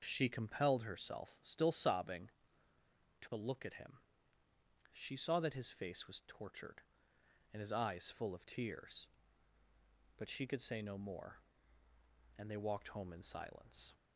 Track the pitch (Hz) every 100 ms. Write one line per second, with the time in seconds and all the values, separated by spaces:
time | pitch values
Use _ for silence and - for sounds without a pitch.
0 | - - 123 - 110 - 143 127 107 85
1 | - - - - - - 160 160 - 92
2 | 92 90 90 - - _ _ _ _ _
3 | _ _ - 110 110 131 104 - - 139
4 | _ _ _ _ _ _ _ _ - -
5 | - 135 - 170 160 135 120 - 92 85
6 | - - - - 101 - - - - _
7 | _ _ - - _ 110 104 110 113 90
8 | - - 110 90 - - 113 - - -
9 | - - - _ - - - - - -
10 | - - 107 - 127 131 - 113 104 101
11 | 101 90 - - - _ - - - -
12 | - - - - 104 104 107 101 - 107
13 | 90 85 - - 80 50 - - - -
14 | _